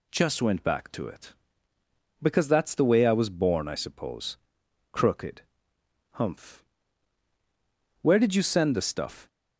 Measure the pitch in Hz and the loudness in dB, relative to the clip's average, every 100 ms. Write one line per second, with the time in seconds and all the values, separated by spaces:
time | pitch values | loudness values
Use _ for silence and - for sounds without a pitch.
0 | _ - 165 - 117 92 - 71 - - | _ -2 -2 0 0 0 -2 -4 -8 -12
1 | 64 - - _ _ _ _ _ _ _ | -12 -12 -20 _ _ _ _ _ _ _
2 | _ _ 151 185 139 151 - - 131 117 | _ _ 0 0 2 2 2 0 4 6
3 | 120 113 110 90 92 85 73 73 - - | 4 2 -2 0 0 0 -4 -8 -10 -10
4 | 65 58 - - _ _ _ _ _ - | -12 -10 -12 -14 _ _ _ _ _ 0
5 | 110 - 82 - _ _ _ _ _ _ | 0 0 -12 -14 _ _ _ _ _ _
6 | _ - 110 78 - - _ _ _ _ | _ -6 -4 -4 -18 -20 _ _ _ _
7 | _ _ _ _ _ _ _ _ _ _ | _ _ _ _ _ _ _ _ _ _
8 | 147 202 226 190 180 180 151 110 - - | 2 4 2 2 2 2 2 0 -4 -6
9 | 69 - - _ _ | -10 -12 -20 _ _